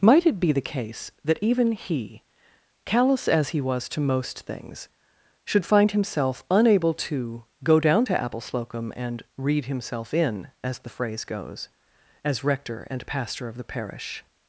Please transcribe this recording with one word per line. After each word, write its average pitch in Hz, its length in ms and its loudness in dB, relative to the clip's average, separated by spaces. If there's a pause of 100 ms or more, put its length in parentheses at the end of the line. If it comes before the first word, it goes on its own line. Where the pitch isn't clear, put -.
Might 262 220 8
it 233 140 2
be 165 120 4
the 139 100 2
case 123 500 -8 (120)
that 156 180 2
even 233 320 2
he, 113 500 -4 (640)
callous 254 420 2
as 156 220 4
he 151 120 0
was 127 280 -2
to - 100 -4
most 131 420 0
things, - 480 -12 (560)
should - 180 2
find 208 280 4
himself 143 580 -2
unable 190 460 4
to 120 500 -6 (180)
go 160 160 6
down 160 260 4
to 214 100 0
Appleslocombe 117 840 -4
and 120 280 -6 (120)
read 139 300 0
himself 123 480 -6
in, 123 340 0 (160)
as 127 160 -4
the 117 100 -14
phrase 110 360 -6
goes, 98 420 -8 (560)
as 139 220 -2
rector 135 440 -2
and 127 160 -6
pastor 123 440 -6
of 120 80 -12
the 123 60 -10
parish? - 600 -10 (240)